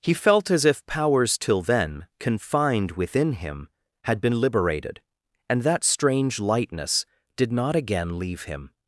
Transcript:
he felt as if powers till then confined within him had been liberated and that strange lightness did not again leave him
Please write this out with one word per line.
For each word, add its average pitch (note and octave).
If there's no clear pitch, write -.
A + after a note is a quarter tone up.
he E3+
felt G#3
as D#3+
if D3+
powers C#3+
till G2
then E2
confined A#2
within B2+
him D2
had A2+
been A#2+
liberated F2
and B2
that D#3
strange C3+
lightness G#2
did A#2+
not B2
again F#2
leave F2+
him C#2+